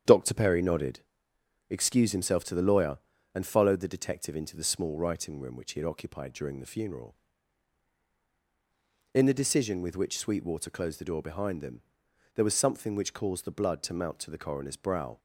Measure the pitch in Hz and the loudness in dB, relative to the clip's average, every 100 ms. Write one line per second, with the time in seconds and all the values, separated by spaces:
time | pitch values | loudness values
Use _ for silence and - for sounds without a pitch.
0 | - 101 - - 104 87 90 82 69 - | 10 8 8 2 4 4 2 0 -2 -6
1 | _ _ _ _ _ _ _ 98 - 127 | _ _ _ _ _ _ _ -4 2 4
2 | 113 95 - 90 - 87 95 101 78 71 | 2 0 0 0 0 0 4 4 4 -4
3 | _ _ _ 95 95 110 101 95 90 - | _ _ _ -8 2 6 6 4 0 -6
4 | - 76 - 78 78 78 78 - 85 76 | -6 -6 -6 -6 -8 -4 -4 -2 -4 -2
5 | 85 82 - 73 65 62 - 73 80 76 | -2 -2 -6 -8 -10 -10 -10 -6 -4 -6
6 | - - 67 - 73 69 64 110 107 69 | -12 -12 -12 -8 -8 -8 -10 -8 -8 -8
7 | 57 _ _ _ _ _ _ _ _ _ | -14 _ _ _ _ _ _ _ _ _
8 | _ _ _ _ _ _ _ _ _ _ | _ _ _ _ _ _ _ _ _ _
9 | _ 131 135 135 135 151 110 92 90 90 | _ 4 4 4 2 2 0 -2 -4 -4
10 | 95 - - 104 85 80 - - 85 78 | -4 -4 -2 -2 -2 -6 -6 -4 -6 -4
11 | 78 80 76 80 101 85 69 60 _ _ | -6 -6 -6 -4 -4 -4 -8 -12 _ _
12 | _ _ _ - 107 - 135 - 110 101 | _ _ _ 0 2 4 2 0 -4 -2
13 | 95 - 101 90 - 85 98 80 - 87 | -4 -4 -4 -4 -8 -2 -2 -2 -6 -4
14 | 85 - - 80 78 71 69 - 98 90 | -6 -6 -12 -10 -8 -6 -8 -6 -4 -2
15 | 65 57 | -4 -10